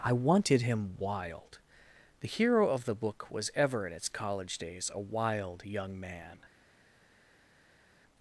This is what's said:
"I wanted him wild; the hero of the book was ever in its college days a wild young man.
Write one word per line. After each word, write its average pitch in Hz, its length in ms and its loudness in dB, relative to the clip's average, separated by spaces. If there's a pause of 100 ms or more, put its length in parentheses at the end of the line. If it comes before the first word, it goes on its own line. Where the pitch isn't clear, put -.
"I 123 100 2
wanted 135 480 6
him 107 360 0
wild; 95 640 -6 (600)
the - 60 -8
hero 220 440 4
of 123 160 0
the 113 100 0
book 107 340 -4
was - 260 -4
ever 127 300 2
in 85 80 -6
its 82 160 -8
college 101 480 -6
days 90 360 -8
a 98 60 -6
wild 101 680 -2
young 95 340 -6
man. 87 400 -12 (1800)